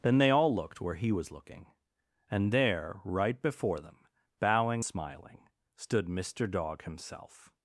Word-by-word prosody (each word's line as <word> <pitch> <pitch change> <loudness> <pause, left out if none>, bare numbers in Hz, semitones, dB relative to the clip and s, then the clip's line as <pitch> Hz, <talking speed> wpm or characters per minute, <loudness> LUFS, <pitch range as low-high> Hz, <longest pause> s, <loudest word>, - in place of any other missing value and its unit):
Then 120 +2 +5
they 135 0 +8
all 150 +2 +6
looked - - -6
where 85 -1 -4
he 115 +5 -1
was 85 -8 -2
looking, - - -18 0.6
and 100 0 +1
there, 110 -6 +2
right 100 +6 -1
before 155 +1 -1
them, - - -22 0.3
bowing 115 +2 +3
smiling, 75 -10 -8 0.3
stood 85 - -2
Mister 95 +6 -3
Dog 80 -5 -4
himself! 80 0 -14
105 Hz, 150 wpm, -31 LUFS, 90-120 Hz, 0.6 s, they